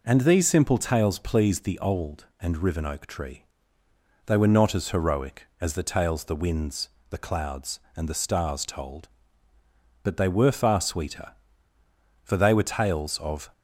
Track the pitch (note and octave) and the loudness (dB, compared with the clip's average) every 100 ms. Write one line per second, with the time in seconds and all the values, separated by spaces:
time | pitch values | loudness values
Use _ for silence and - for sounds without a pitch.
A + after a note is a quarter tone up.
0 | - C3 C3+ F#3 F3 D#3 - B2 - A#2+ | 4 4 6 4 6 4 4 2 2 2
1 | G#2 F2+ - A2+ G#2+ F2+ - F2 F#2+ F#2 | 2 0 0 2 2 0 -4 -4 -2 -2
2 | D2+ D2+ - _ F2 D#2+ F#2 E2 D2+ C#2+ | -4 -10 -20 _ -4 0 -2 -2 -6 -8
3 | - - C#2 B1 _ _ _ _ _ _ | -12 -12 -12 -12 _ _ _ _ _ _
4 | _ _ - G#2 G#2 G#2+ G#2+ F#2+ - F#2 | _ _ 0 2 6 6 4 0 -2 -2
5 | D#2+ C#2+ C2+ - - _ E2+ F#2 E2+ G2 | 0 -2 -6 -14 -20 _ -6 -4 -4 0
6 | E2+ D#2+ - D#2 F2 D#2+ D2+ - - _ | 0 -2 -6 -4 -2 -2 -4 -8 -12 _
7 | _ - - F2 D2+ C#2 - - _ - | _ -14 -6 -6 -6 -8 -12 -14 _ -8
8 | D#2+ E2 - F#2+ E2 C#2 - - C2+ D2 | -6 -6 -2 0 0 -4 -8 -10 -12 -14
9 | - _ _ _ _ _ _ _ _ _ | -20 _ _ _ _ _ _ _ _ _
10 | - F2 F#2+ F#2 C3+ - A#2 G2+ - F2 | -6 0 0 4 2 4 2 2 0 -6
11 | D2+ - - _ _ _ _ _ _ _ | -8 -10 -18 _ _ _ _ _ _ _
12 | _ _ - F#2+ G2+ A2 G2+ - G#2+ D#2+ | _ _ -4 4 4 4 2 -2 0 0
13 | D2+ - D#2 D2+ - _ | -4 -6 -6 -8 -10 _